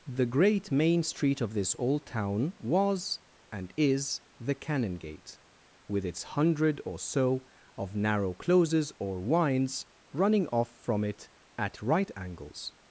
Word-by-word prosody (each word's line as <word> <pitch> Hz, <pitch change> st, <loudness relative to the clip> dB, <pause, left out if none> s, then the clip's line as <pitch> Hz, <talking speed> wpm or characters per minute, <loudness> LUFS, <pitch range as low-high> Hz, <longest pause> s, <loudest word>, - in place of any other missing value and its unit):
The 130 Hz, -1 st, +1 dB
great 190 Hz, -, +3 dB
main 165 Hz, +5 st, +4 dB
street 140 Hz, -3 st, 0 dB
of 110 Hz, -3 st, -2 dB
this 100 Hz, -4 st, +1 dB
old 135 Hz, +4 st, 0 dB
town 110 Hz, -, -2 dB
was, 195 Hz, 0 st, +1 dB, 0.3 s
and 95 Hz, -4 st, -9 dB
is, 140 Hz, -2 st, +2 dB, 0.2 s
the 140 Hz, +4 st, -2 dB
Canongate, 100 Hz, -, -5 dB, 0.5 s
with 100 Hz, -1 st, -1 dB
its 85 Hz, -2 st, -5 dB
hundred 155 Hz, 0 st, +2 dB
or -, -, -6 dB
so 130 Hz, -1 st, 0 dB, 0.3 s
of 100 Hz, +1 st, -6 dB
narrow 105 Hz, -3 st, +1 dB
closes 160 Hz, -, +3 dB
or 95 Hz, -2 st, -5 dB
wynds 135 Hz, -, +2 dB, 0.3 s
running 195 Hz, +3 st, +3 dB
off 120 Hz, -1 st, -1 dB
from 105 Hz, -3 st, -1 dB
it 105 Hz, -1 st, -6 dB, 0.3 s
at -, -, -4 dB
right 160 Hz, -, +2 dB
angles. 90 Hz, -3 st, -10 dB
130 Hz, 140 wpm, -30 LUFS, 105-155 Hz, 0.5 s, main